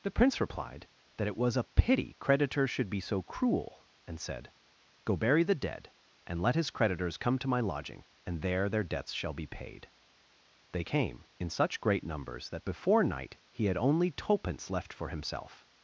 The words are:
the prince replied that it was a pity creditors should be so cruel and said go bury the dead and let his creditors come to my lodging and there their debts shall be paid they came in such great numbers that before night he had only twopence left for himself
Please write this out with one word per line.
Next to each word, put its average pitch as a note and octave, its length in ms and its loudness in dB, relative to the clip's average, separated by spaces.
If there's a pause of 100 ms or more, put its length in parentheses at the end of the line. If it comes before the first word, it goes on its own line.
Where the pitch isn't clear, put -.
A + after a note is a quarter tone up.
the G3 80 -2
prince B3+ 300 6
replied - 460 -4 (300)
that G#2 100 2
it G#2 100 -2
was A#2 180 2
a B2+ 80 2
pity - 540 4
creditors C#3 540 2
should G#2+ 180 -2
be G2+ 100 -2
so F#2+ 220 -2
cruel - 640 -2 (220)
and E2 120 -8
said - 320 -8 (540)
go G#2 100 2
bury B2 280 2
the F3+ 120 2
dead E2+ 360 -6 (340)
and E2+ 160 -2
let A#2 140 4
his D#3+ 160 0
creditors F2+ 480 0
come B2+ 180 2
to C3+ 100 -4
my B2 140 0
lodging C#2+ 440 -4 (200)
and E2+ 160 -4
there F#2 260 0
their G#2 160 0
debts D#2 300 -4
shall D#2+ 200 -4
be D2+ 120 -4
paid - 460 -12 (800)
they F2 120 -2
came F2 440 0 (120)
in F2 120 -2
such - 320 -2
great G2+ 240 2
numbers C2+ 440 -6
that E2+ 140 -6
before G3 400 2
night C#2+ 360 -4 (120)
he G#2+ 140 0
had F#2+ 100 2
only D#3 340 4
twopence - 600 -2
left F2+ 240 -4
for D#2 160 -6
himself - 580 -8 (160)